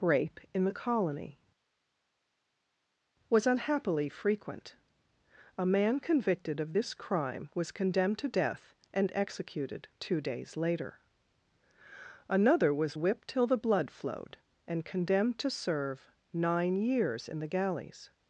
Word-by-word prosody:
Rape 165 -3 +3
in 190 -1 +2
the 195 - +2
colony 190 - -2 1.9
was 225 0 +5
unhappily 245 - +1
frequent. 205 +7 -3 0.8
A 185 - 0
man 205 +7 +4
convicted 185 - +1
of 155 0 -4
this 210 +6 0
crime 145 -7 -3
was 170 -2 -2
condemned 190 +1 +1
to 280 - -2
death - - -1 0.2
and 195 -1 +1
executed 190 -8 -4
two 175 -5 -1
days 150 - -6
later. 165 +1 -2 1.3
Another 200 - +6
was 155 +1 -1
whipped 185 +8 0
till 250 -2 +3
the 260 0 +3
blood 220 -3 +2
flowed - - -8 0.3
and 165 -1 -3
condemned 195 +5 +1
to 275 - 0
serve 140 - -3 0.3
nine 170 +2 +2
years 215 - +1
in 155 - -6
the 155 - -5
galleys. 185 -2 -3
185 Hz, 125 wpm, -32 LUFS, 160-220 Hz, 1.9 s, Another